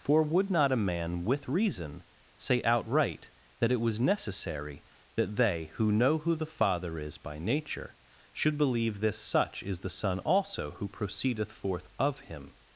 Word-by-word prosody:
for 155 +2 +5
would 180 +6 +2
not 150 -7 +4
a - - +4
man 85 -5 -1
with 135 +8 0
reason 130 - -1 0.3
say 125 - +2
outright 115 0 +1 0.3
that 115 +1 +3
it - - +5
was 115 -2 0
necessary 95 - 0 0.3
that 105 - 0
they 90 -10 +1
who 110 -1 +2
know 125 +9 +4
Who 165 +2 0
the 160 -1 -3
Father 90 - 0
is 75 -1 -6
by 75 -1 -9
Nature 140 - -3 0.4
should 150 -1 +1
believe 115 -7 +1
this 110 0 0
such - - +2
is 95 -2 -5
the 95 - -4
Son 95 +2 0
also 195 +3 +1
who 100 - -6
proceedeth 105 +2 -2
forth 95 -4 -5
of 140 0 +1
Him? 70 -4 -13
110 Hz, 170 wpm, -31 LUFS, 90-145 Hz, 0.4 s, for